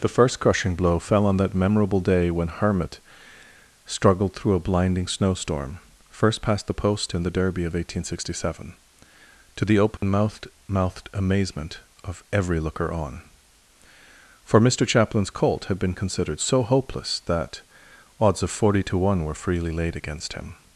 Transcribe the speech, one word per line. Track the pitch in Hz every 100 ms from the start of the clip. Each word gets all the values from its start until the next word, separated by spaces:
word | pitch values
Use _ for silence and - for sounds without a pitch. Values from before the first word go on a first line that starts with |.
The | 110
first | - 131 -
crushing | 123 95 98
blow | 85 90 85
fell | - 107 104
on | 95
that | 95
memorable | 92 92 107 101 98
day | 92 92 87
when | 85 85
Hermit | - 104 95 73 - - - - - - - - _
struggled | - - 107 92 98
through | - 110
a | 95 92
blinding | 90 92 92
snowstorm | 87 - 98 92 - 76 67 - - - _
first | - 110 -
past | - 101
the | -
post | 95 104 104 -
in | 87
the | 87
Derby | 92 92 90
of | 87
eighteen | 85 82 90
sixty | 87 85 - 85
seven, | 87 80 - - _ _ - - - - -
to | -
the | 95 107
open | 107 - 98
mouthed | 101 107 - - _ -
mouthed | 98 92 - -
amazement | 101 95 98 95 - 80 - - _
of | - 87 _
every | 101 90 82
looker | 78 - 82
on; | 85 71 71 - _ _ _ _ _ - - - - - -
for | - 110
Mister | 120 - 120
Chaplin's | 127 107 110 95
colt | - 147 82
had | - 95
been | 92
considered | 90 92 - 82 76
so | - 131
hopeless | 110 135 127 - - -
that | - 85 - - - - - - - _
odds | 107 90
of | 92
forty | - 107 98
to | - 92
one | 95 95
were | 76
freely | 76 - 87 85
laid | 82 82
against | 80 - 76 -
him. | - - - _